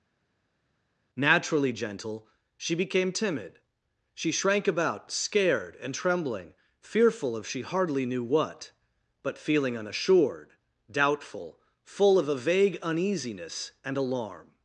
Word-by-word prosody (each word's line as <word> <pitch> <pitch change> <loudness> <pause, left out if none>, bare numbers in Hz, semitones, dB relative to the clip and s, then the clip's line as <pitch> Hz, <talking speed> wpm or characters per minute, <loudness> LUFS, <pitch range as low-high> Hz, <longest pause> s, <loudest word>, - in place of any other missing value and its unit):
Naturally 150 -2 +4
gentle, 110 0 -8 0.3
she 170 - -2
became 185 +1 0
timid. 185 -5 -4 0.6
She 165 - -2
shrank 200 +4 +2
about, 170 -3 -1
scared, 195 -4 +1
and 135 - -7
trembling; 140 - -2 0.3
fearful 225 - +2
of 110 - -8
she 130 -2 -5
hardly 150 -4 -1
knew 125 0 -3
what, 150 +6 -1 0.5
but - - -5
feeling 140 -6 0
unassured, 370 - +2 0.4
doubtful, 150 - -1 0.2
full 195 -1 +4
of 155 -4 0
a 145 - 0
vague 175 +7 +3
uneasiness 165 - -4
and 135 0 -5
alarm. 130 -5 -4
155 Hz, 115 wpm, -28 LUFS, 125-190 Hz, 0.6 s, Naturally